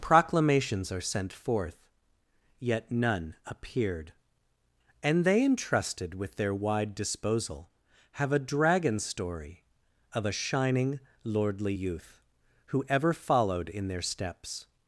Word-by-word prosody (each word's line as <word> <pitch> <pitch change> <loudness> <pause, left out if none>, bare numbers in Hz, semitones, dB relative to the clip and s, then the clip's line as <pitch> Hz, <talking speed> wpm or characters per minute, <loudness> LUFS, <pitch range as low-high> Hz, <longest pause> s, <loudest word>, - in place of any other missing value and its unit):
Proclamations 150 - +5
are 95 -1 -4
sent 95 0 -2
forth, - - -3 0.8
yet 115 -2 -2
none 115 -10 0
appeared, 90 -8 -4 0.9
and 155 +4 +4
they 195 +7 +6
entrusted 120 - +1
with 100 0 -7
their 100 -2 0
wide 105 +1 -1
disposal 105 -5 -2 0.4
have 140 +1 -1
a 145 - +5
dragon 150 - +3
story 90 -5 -6 0.5
of 115 - -2
a 105 - +1
shining 130 +5 +1 0.2
lordly 105 -2 -1
youth 95 -4 -6 0.4
who 135 0 -1
ever 150 +5 +4
followed 95 - +1
in 95 +2 -6
their 90 -1 -5
steps. - - -5
110 Hz, 115 wpm, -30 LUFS, 95-140 Hz, 0.9 s, they